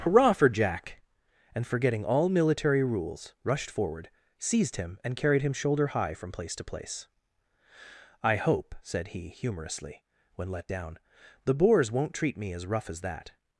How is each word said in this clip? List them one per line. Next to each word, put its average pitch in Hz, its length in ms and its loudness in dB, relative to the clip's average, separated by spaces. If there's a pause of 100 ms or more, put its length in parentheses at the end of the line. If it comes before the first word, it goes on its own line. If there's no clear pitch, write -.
"Hurrah 226 300 8
for 147 160 8
Jack!" 101 540 -2 (500)
and 117 140 -4
forgetting 120 360 0
all 143 240 2
military 156 560 4
rules, 90 600 -4
rushed 131 260 -2
forward, 82 400 -4 (300)
seized 220 380 0
him, 87 260 -8
and 123 120 -4
carried 143 280 2
him 143 100 0
shoulder 143 400 0
high 87 220 0
from 90 180 -10
place - 240 -8
to - 80 -10
place. - 420 -10 (1160)
"I 110 140 2
hope," - 440 0
said 85 280 -6
he, 87 200 -10
humorously, 78 760 -10 (320)
when 92 140 -6
let 87 200 -8
down, 87 320 -8 (460)
"the 135 80 2
Boers 156 380 4
won't 139 200 -2
treat - 240 -4
me 101 160 -6
as 87 140 -8
rough 95 240 -4
as 82 100 -10
that." 90 320 -8 (280)